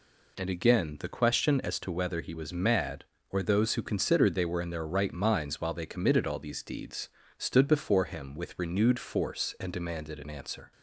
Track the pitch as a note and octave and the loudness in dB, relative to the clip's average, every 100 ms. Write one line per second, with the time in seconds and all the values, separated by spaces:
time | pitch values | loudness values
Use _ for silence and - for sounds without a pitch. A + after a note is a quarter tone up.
0 | _ _ _ - F#2 F2+ A#2 A#2+ D#2+ D2+ | _ _ _ -6 -4 4 6 6 2 -4
1 | - - A#2 - - C#3+ - - - E2+ | -8 0 2 2 2 2 0 -4 -4 -2
2 | F2+ E2+ D2 E2 D2+ E2+ G2+ A2+ C#2 C#2 | -2 -2 -4 -6 -6 0 2 2 0 -8
3 | - _ _ G2 F#2+ G#2 G#2+ - - G#2 | -14 _ _ -2 2 4 4 0 -2 -2
4 | - E3 A2 F#2 E2+ E2+ F2 E2+ D#2+ F#2 | 2 4 4 4 0 0 -2 -4 -2 0
5 | G2+ E2+ G#2+ G2 D2 - E2 D#2+ E2 - | 0 0 2 2 -2 -4 -4 -2 -6 0
6 | G2+ C#3 D#2 C#2+ D2+ C#2 - A#1 A1+ - | 2 2 0 -4 -6 -10 -8 -8 -8 -10
7 | - _ _ _ - B2 C#3 D3+ - G2 | -12 _ _ _ 2 4 4 2 4 2
8 | F2+ E2+ C#2 C#2+ E2+ - E2+ F#2 A#2 B2 | 2 -6 -8 -6 -8 -4 -2 2 4 2
9 | - G2+ D2 - - - F#2+ F2 E2+ E2 | 0 -2 -2 -4 -8 -6 -6 -4 -4 -6
10 | D2+ D2 - D2 - - - _ | -6 -8 -8 -10 -10 -12 -14 _